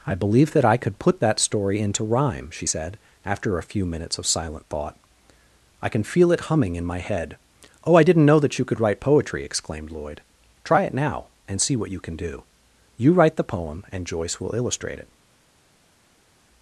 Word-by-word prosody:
"I - - -3
believe 120 +10 +3
that 150 -5 +4
I 120 - +5
could 115 -4 -6
put 180 +1 +2
that 110 -8 +1
story 100 -1 +1
into 105 0 -2
rhyme," 120 +4 -1
she - - -9
said, 90 +7 -3 0.3
after - - -3
a - - -5
few 100 -3 -5
minutes 85 -1 -6
of - - -7
silent - - -1
thought. - - -8 0.8
"I - - -3
can 105 - -2
feel 175 +7 +4
it 165 - 0
humming 140 - 0
in 85 - -6
my 85 +1 -6
head." - - -6 0.5
"Oh, 165 - +4
I 160 -3 +9
didn't 170 -5 +6
know 150 +2 +8
that 140 -2 -1
you 130 - 0
could 120 -2 -4
write 105 -3 +1
poetry," 145 +2 +2
exclaimed 75 0 -7
Lloyd. 75 -2 -13 0.4
"Try - - +4
it - - -5
now, - - -3 0.2
and 95 -1 -4
see 145 - +3
what 100 -5 -5
you 90 - -8
can 80 - -11
do. - - -10 0.5
You 145 +8 +5
write 160 -3 +5
the 170 - 0
poem, 85 - -9
and 90 -3 -9
Joyce 85 0 -5
will 95 +3 -7
illustrate 120 -2 -4
it." - - -19
110 Hz, 200 wpm, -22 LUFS, 90-150 Hz, 0.8 s, I